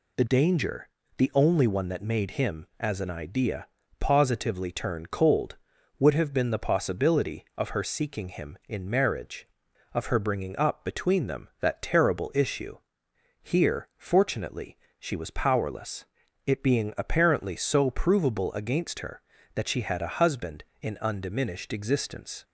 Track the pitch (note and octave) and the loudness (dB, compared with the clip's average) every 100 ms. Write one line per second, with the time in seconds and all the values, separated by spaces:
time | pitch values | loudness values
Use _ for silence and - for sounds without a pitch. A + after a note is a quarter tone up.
0 | _ - A#2+ B2+ D#3+ F3 G2 - - _ | _ -2 2 4 4 2 0 -4 -14 _
1 | _ - C3 C#3 D3+ E3+ A#2+ G2 F#2 F2+ | _ 0 2 6 6 6 4 2 -2 -4
2 | G2+ A2+ G2 - B2 D#2+ - _ A2 G2 | -2 0 0 0 -2 -2 -12 _ -4 -2
3 | F2+ E2 E2 A#2 A#2+ C#2 - _ _ _ | -4 -4 -4 0 0 -2 -10 _ _ _
4 | - C#3+ C3+ A#2+ A#2+ F#2 F#2 - G2+ E2 | 2 4 4 2 -2 -4 -6 -4 -6 -6
5 | D#2+ - D#3+ F#2 A#1 - _ _ _ _ | -8 2 4 4 0 -12 _ _ _ _
6 | C#3+ C#3+ D3+ C3+ B2 A2+ - G2 - F#2+ | 4 4 0 0 0 -2 0 -2 -2 0
7 | C#3+ D#3+ F#2 D2+ _ - A2+ G#2+ - - | 2 2 0 -6 _ -6 -4 -4 -4 -4
8 | D3+ A2+ F#2 - D2+ - - G#2+ F#2 B2 | -4 -4 -8 -10 -12 -14 -10 -8 -2 0
9 | B2+ C#2+ B1 - - _ _ _ _ B2 | 2 0 -8 -14 -16 _ _ _ _ -4
10 | - A#2+ G#2 G2+ F#2+ F#2+ D3 - - - | 0 0 2 -2 -4 -2 -2 -2 -6 -2
11 | - F#3+ G#2 B1+ - _ E2+ - - F3 | 0 0 0 -6 -10 _ -2 -2 0 4
12 | A#2+ F2 E2 C#3 C3+ - A#1 - _ _ | 4 2 -2 0 -2 -4 -10 -12 _ _
13 | _ _ _ _ - F3+ C3+ C#2 - _ | _ _ _ _ -2 2 2 2 -8 _
14 | - F3+ G3 A#2 D2+ D#2+ C#2+ _ _ _ | 2 4 4 -2 -6 -8 -12 _ _ _
15 | - F2+ D#2+ - C#3 C3 D2+ A1+ - - | -8 -6 -4 -2 2 2 0 -6 -12 -14
16 | - _ _ _ - C3+ C3+ A#2+ G#2+ - | -16 _ _ _ -4 0 2 2 0 -6
17 | - - E3+ D3 G2 E2+ - C#3+ C3+ - | 0 4 4 2 -2 -6 0 2 2 2
18 | E3+ G3+ D3+ G#2 F#2 G#2 G#2+ C#3+ E3+ - | 2 4 2 0 -2 -4 -2 -4 -4 -10
19 | - - _ _ _ - - B2+ - F2+ | -10 -12 _ _ _ -6 -2 -4 -2 -4
20 | E2+ - E3+ B2+ E2+ D#2 - _ - G2+ | -4 2 2 2 -8 -10 -18 _ -10 -4
21 | A2 G2+ F#2 G#2+ A#2+ F2+ - G#2 G2+ C#3 | -4 -4 -4 -4 -4 -6 -8 -8 -2 -2
22 | - - - - _ | -2 -12 -12 -16 _